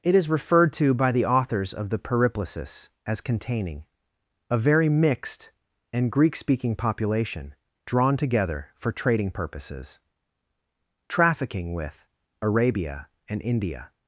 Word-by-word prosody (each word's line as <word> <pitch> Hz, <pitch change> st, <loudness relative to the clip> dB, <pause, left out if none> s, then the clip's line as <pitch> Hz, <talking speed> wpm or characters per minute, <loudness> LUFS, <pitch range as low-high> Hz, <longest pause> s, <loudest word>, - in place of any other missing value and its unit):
It 180 Hz, +2 st, +4 dB
is 185 Hz, -5 st, +5 dB
referred 160 Hz, +1 st, +4 dB
to 140 Hz, -4 st, +3 dB
by 130 Hz, +1 st, +3 dB
the 125 Hz, -1 st, +2 dB
authors 120 Hz, -6 st, +1 dB
of 105 Hz, -1 st, -6 dB
the 110 Hz, -, -2 dB
'Periplus' 120 Hz, -7 st, -2 dB, 0.2 s
as 110 Hz, 0 st, -1 dB
containing 105 Hz, -, -4 dB, 0.6 s
a 120 Hz, -, +2 dB
very 150 Hz, +7 st, +5 dB
mixed 150 Hz, -4 st, +1 dB, 0.4 s
and 120 Hz, 0 st, 0 dB
Greek 150 Hz, +3 st, +4 dB
speaking 125 Hz, -5 st, 0 dB
population 105 Hz, -, -2 dB, 0.3 s
drawn 130 Hz, +3 st, +3 dB
together 105 Hz, -, -1 dB
for -, -, -4 dB
trading 105 Hz, -5 st, 0 dB
purposes, 70 Hz, -6 st, -8 dB, 1.1 s
trafficking 130 Hz, -, +1 dB
with 80 Hz, -2 st, -9 dB, 0.3 s
Arabia 105 Hz, -, 0 dB, 0.2 s
and 105 Hz, -1 st, -5 dB
India. 110 Hz, -7 st, -4 dB
115 Hz, 125 wpm, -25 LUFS, 100-135 Hz, 1.1 s, is